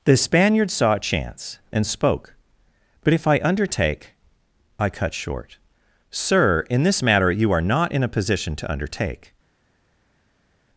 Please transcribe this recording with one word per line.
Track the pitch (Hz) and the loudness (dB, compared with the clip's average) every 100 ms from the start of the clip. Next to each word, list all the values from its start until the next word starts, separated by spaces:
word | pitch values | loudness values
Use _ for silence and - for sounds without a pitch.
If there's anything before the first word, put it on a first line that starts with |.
The | - 131 | 4 2
Spaniard | - 165 202 220 202 | 4 2 4 2 0
saw | - 113 | 0 2
a | 104 | 2
chance, | - 85 60 - - - _ | -2 -4 -4 -12 -18 -18 _
and | - | -2
spoke: | 107 - 139 82 - _ _ _ _ _ _ _ | -2 0 0 0 -6 _ _ _ _ _ _ _
"But | 156 | 0
if | 160 156 | 2 2
I | 147 | 2
undertake" | 156 196 196 - 80 73 - _ _ _ _ _ _ - | 2 0 -2 0 -2 -2 -12 _ _ _ _ _ _ -4
I | 104 | -4
cut | - 82 | -2 -6
short: | - - 65 - - _ _ _ _ _ | -6 -8 -8 -10 -20 _ _ _ _ _
"Sir, | - - 190 120 82 - | -10 0 2 4 2 0
in | 123 | 0
this | 170 202 | 0 0
matter | 127 101 92 | 2 4 2
you | 95 110 | 2 2
are | 87 | 2
not | 85 139 170 | 2 0 -2
in | 139 | -2
a | 123 | -2
position | 120 101 95 - 76 | -2 -2 -2 -4 -8
to | - | -6
undertake. | 71 76 - 92 62 - _ _ _ _ _ _ _ _ _ _ _ _ _ _ | -6 -8 -6 -8 -8 -16 _ _ _ _ _ _ _ _ _ _ _ _ _ _